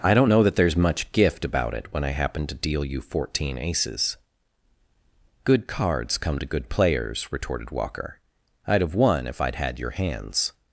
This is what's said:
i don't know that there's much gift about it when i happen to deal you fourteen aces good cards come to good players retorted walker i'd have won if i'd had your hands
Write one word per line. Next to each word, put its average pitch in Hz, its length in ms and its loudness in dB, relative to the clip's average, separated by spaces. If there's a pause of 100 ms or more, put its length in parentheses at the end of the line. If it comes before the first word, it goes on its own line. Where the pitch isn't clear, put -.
i 95 100 4
don't 120 180 6
know 110 160 8
that 98 100 4
there's 85 220 4
much 87 360 2
gift 101 320 2
about 60 300 -2
it - 180 -10
when 71 120 -2
i 69 60 -2
happen 71 360 -4
to 71 80 -10
deal 73 300 -2
you 67 160 -4
fourteen 69 580 -4
aces - 580 -4 (1300)
good 131 240 2
cards 78 520 -2
come 73 200 -2
to - 80 -4
good 71 220 -4
players 65 640 0
retorted 64 380 -6
walker - 500 -8 (460)
i'd 104 140 2
have 82 140 0
won 92 320 2
if 62 140 -8
i'd 64 160 -2
had 65 220 -4
your 62 120 -6
hands 57 640 -4 (200)